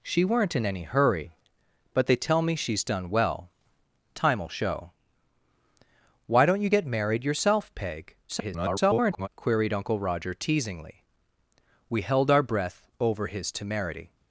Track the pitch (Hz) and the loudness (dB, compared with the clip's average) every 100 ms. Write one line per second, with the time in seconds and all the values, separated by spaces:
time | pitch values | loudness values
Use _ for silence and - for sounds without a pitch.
0 | - - 185 240 196 131 107 95 78 139 | 0 0 2 2 0 0 -2 -4 -2 4
1 | 139 87 76 _ _ _ _ _ _ - | 4 2 -4 _ _ _ _ _ _ -2
2 | 131 123 - 165 165 165 - 107 - 98 | 2 2 4 2 2 -2 -2 -2 -2 -4
3 | 90 107 101 80 87 _ _ _ _ _ | 0 0 0 -2 -10 _ _ _ _ _
4 | _ - 156 117 82 - 101 80 87 _ | _ -2 0 0 -6 -4 -4 -4 -8 _
5 | _ _ _ _ _ _ _ _ _ _ | _ _ _ _ _ _ _ _ _ _
6 | _ _ - 117 151 202 202 202 156 113 | _ _ 2 6 6 4 2 0 0 -2
7 | 107 113 135 147 202 214 - - 95 78 | 0 0 -2 0 2 0 -2 -8 -6 -8
8 | - _ _ - 107 85 90 95 190 226 | -14 _ _ -8 -6 -4 -2 2 2 2
9 | 233 - 95 - - 110 107 101 98 107 | 0 -2 -8 -4 0 0 0 -2 -2 -2
10 | 95 85 90 90 - 156 113 85 78 - | -2 -4 -4 -6 -2 -2 -2 -8 -14 -20
11 | _ _ _ _ _ _ _ _ _ 113 | _ _ _ _ _ _ _ _ _ -4
12 | 92 135 139 143 131 107 92 - _ _ | 2 2 4 4 4 -2 -2 -8 _ _
13 | 117 104 95 98 85 - 101 107 90 78 | -2 0 -4 -6 -8 -8 -6 -4 -4 -8
14 | 80 _ _ | -14 _ _